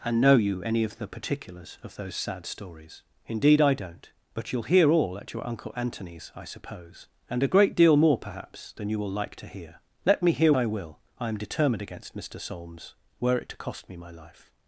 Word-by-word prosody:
And 115 0 0
know 135 +1 +8
you 100 -6 +1
any 115 +1 0
of 110 0 -5
the 110 - -7
particulars 105 - -8
of - - -13
those - - -8
sad - - -5
stories? 80 -5 -11 0.2
Indeed 145 +7 +5
I 140 -2 +5
don't; 90 -7 -12 0.2
but - - -7
you'll 125 -1 -4
hear 175 -3 +7
all 150 - +2
at - - -13
your 115 - -7
uncle 115 -2 -8
Antony's, 100 -9 -7
I - - -12
suppose; 85 -1 -13 0.2
and 125 +2 -1
a 135 - 0
great 200 +1 +6
deal 165 -3 +7
more 150 -2 +5
perhaps - - -12
than 105 - -7
you 110 - -2
will 105 -2 -4
like 105 +1 -5
to - - -13
hear. - - -14 0.2
Let 195 0 +3
me 175 - +6
hear 160 -1 +4
I 130 -2 +2
will, 100 -8 -6 0.2
I 120 - -4
am 110 - -3
determined 110 +3 -1
against 100 - -12
Mister - - -9
Solmes, 85 -1 -11 0.3
were 125 0 +2
it - - -7
to - - -11
cost - - -10
me 90 - -12
my 85 0 -14
life. 85 -2 -20
115 Hz, 220 wpm, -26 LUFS, 95-140 Hz, 0.3 s, know